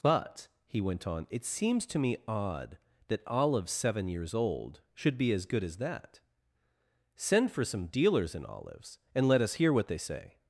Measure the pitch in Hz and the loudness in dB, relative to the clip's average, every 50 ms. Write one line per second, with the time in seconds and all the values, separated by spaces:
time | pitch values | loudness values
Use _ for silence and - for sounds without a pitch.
0 | - 143 160 127 - - - - - _ _ _ _ _ - 110 98 95 90 90 | 6 6 4 4 2 -4 -14 -18 -20 _ _ _ _ _ -2 0 0 0 -2 -2
1 | - 98 82 82 82 _ - 120 - - - - 208 226 247 240 - - - 156 | -2 -4 -4 -4 -6 _ -8 -6 -6 -6 -4 -2 0 0 0 0 -2 -2 -2 0
2 | 135 123 120 - _ - 110 104 101 98 85 69 64 55 80 - _ _ _ _ | 0 0 0 -2 _ -4 -4 -2 -2 -2 -4 -6 -8 -10 -14 -20 _ _ _ _
3 | _ - 110 - - - 117 127 139 151 139 110 90 - - - - 120 107 107 | _ -4 -4 -4 -2 -2 0 2 2 2 2 0 -2 -2 -4 -2 0 0 0 0
4 | 95 92 87 87 85 82 113 113 117 104 78 60 55 62 82 - _ _ _ - | -2 -2 -2 -4 -4 -4 -2 0 0 0 -2 -4 -6 -10 -14 -16 _ _ _ -2
5 | - 156 131 123 131 120 107 92 90 - 123 113 92 85 80 92 123 160 165 - | -2 -2 0 2 0 2 2 0 0 -2 -2 -2 -2 -4 -6 -6 -6 -6 -6 -10
6 | - - _ - _ _ _ _ _ _ _ _ _ _ _ _ _ _ _ _ | -12 -18 _ -20 _ _ _ _ _ _ _ _ _ _ _ _ _ _ _ _
7 | _ _ _ - - - 190 220 254 240 - - 120 - - 101 90 82 - 127 | _ _ _ -10 0 2 4 4 4 2 0 -2 -2 -2 -2 -6 -6 -4 0 2
8 | 160 208 190 117 87 78 - 80 67 53 52 50 50 50 50 - - - - _ | 4 4 4 4 0 0 -4 -8 -10 -10 -12 -12 -14 -14 -16 -16 -18 -20 -20 _
9 | _ _ _ 131 135 131 131 123 117 104 - - 165 160 143 117 101 - 87 80 | _ _ _ 4 6 6 6 6 6 2 2 2 4 4 4 4 2 0 -4 -6
10 | - - 78 64 - - _ _ _ | -4 -6 -8 -8 -10 -14 _ _ _